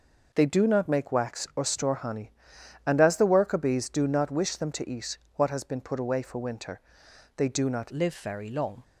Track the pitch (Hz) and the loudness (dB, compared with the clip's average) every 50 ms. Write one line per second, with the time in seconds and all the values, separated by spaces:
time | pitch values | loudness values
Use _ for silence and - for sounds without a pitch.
0 | _ _ _ _ _ _ _ - 151 139 - 185 214 226 214 202 190 - 147 143 | _ _ _ _ _ _ _ 2 4 4 4 4 4 4 4 2 2 2 0 -2
1 | 139 - 131 123 117 113 - - - - _ - 139 - - - 147 135 135 127 | 0 0 0 0 0 0 -6 -10 -12 -6 _ -4 -2 -2 -2 0 0 -2 -2 -2
2 | - 120 110 110 104 - _ _ _ - - - - - - - _ 147 143 143 | -4 -6 -6 -8 -10 -12 _ _ _ -20 -20 -20 -20 -20 -20 -8 _ 0 6 6
3 | 160 165 165 - 220 190 185 190 202 - - 170 147 135 127 127 123 - - 151 | 6 6 6 4 4 6 6 4 4 4 -2 0 0 2 0 0 -2 -2 -2 0
4 | 143 139 143 143 147 143 139 151 190 - - - 165 156 - - - - 123 117 | 0 2 2 0 0 0 0 -2 -2 -2 -4 -4 -6 -6 -6 -8 -8 -8 -8 -10
5 | - - - _ _ _ _ - 143 139 143 139 - _ 135 127 - - 139 131 | -8 -10 -12 _ _ _ _ 0 0 0 0 -6 -6 _ -8 -8 -6 -6 -6 -4
6 | 123 120 127 131 123 - - 123 120 123 117 117 - - 92 - _ _ _ _ | -2 -2 -2 -2 -4 -6 -8 -6 -6 -6 -8 -8 -10 -12 -12 -12 _ _ _ _
7 | - - - - - _ _ - 143 131 - - 135 135 127 117 113 - 139 143 | -20 -20 -20 -20 -20 _ _ -2 -2 0 0 0 -2 0 -2 -4 -6 -6 -4 -2
8 | 170 175 - - - 107 101 104 104 107 120 147 143 104 101 101 - _ _ _ | -2 -2 -4 -6 -8 -8 -8 -8 -8 -8 -4 -4 -4 -4 -6 -12 -20 _ _ _